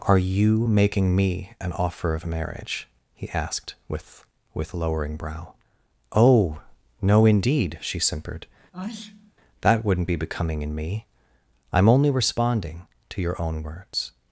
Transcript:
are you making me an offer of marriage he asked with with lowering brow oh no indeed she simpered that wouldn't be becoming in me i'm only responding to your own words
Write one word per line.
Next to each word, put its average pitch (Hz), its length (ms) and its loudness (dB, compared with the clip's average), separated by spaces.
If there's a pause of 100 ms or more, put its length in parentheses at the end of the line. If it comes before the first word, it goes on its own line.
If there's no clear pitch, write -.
are 98 140 6
you 104 500 2
making 101 520 2
me 92 420 -2
an 90 140 -6
offer 87 420 -2
of 80 100 -8
marriage - 640 -6 (280)
he - 160 -12
asked - 440 -6 (140)
with - 340 -8 (300)
with - 200 -6
lowering 80 440 -2
brow 80 380 -10 (580)
oh 107 460 4 (420)
no 104 240 6
indeed 107 560 2
she - 180 -8
simpered 82 480 -6 (1120)
that 110 240 2
wouldn't 90 240 0
be 87 80 0
becoming 80 480 -4
in 76 100 -6
me 82 320 -6 (680)
i'm 92 160 4
only 135 220 6
responding 117 800 -2 (240)
to - 100 -6
your 87 180 -2
own 80 240 -4
words 78 520 -10 (180)